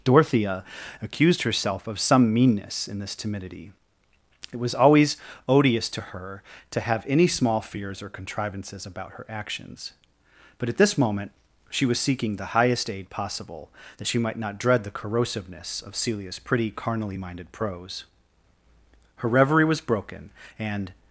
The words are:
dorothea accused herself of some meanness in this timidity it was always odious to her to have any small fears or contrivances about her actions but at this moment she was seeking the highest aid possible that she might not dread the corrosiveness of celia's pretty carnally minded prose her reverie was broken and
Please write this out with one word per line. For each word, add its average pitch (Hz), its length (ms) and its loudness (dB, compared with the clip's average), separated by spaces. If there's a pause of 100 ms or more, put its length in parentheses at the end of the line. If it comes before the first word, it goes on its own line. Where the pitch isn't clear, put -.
dorothea 113 600 4 (380)
accused 147 420 2
herself 104 440 -2
of 107 120 -8
some 123 340 6
meanness 117 540 2
in 104 120 -8
this 101 160 -8
timidity 92 580 -8 (760)
it 120 80 -10
was 120 140 -2
always 147 420 4 (320)
odious 131 420 2
to - 120 -8
her 95 400 -12 (300)
to - 80 -2
have 110 280 -2
any 160 200 4
small 113 340 0
fears 98 400 -10
or 101 80 -12
contrivances 98 760 -8
about 92 260 -12
her - 160 -14
actions - 640 -10 (680)
but 120 120 -2
at 120 80 -4
this 202 200 4
moment 104 340 0 (380)
she - 160 0
was 120 140 2
seeking 120 380 0
the 92 140 -8
highest 120 380 4
aid 98 220 -10
possible 87 580 -8 (280)
that 101 100 -6
she 123 100 0
might 113 200 0
not 104 200 -6
dread 123 260 4
the 104 60 -8
corrosiveness 104 960 -4
of 101 100 -14
celia's 101 440 -4
pretty 117 300 0
carnally 107 480 -4
minded 90 360 -10
prose 92 540 -8 (1120)
her 120 120 -2
reverie 139 360 6
was 160 160 2
broken 92 480 -2 (300)
and 104 320 -2 (200)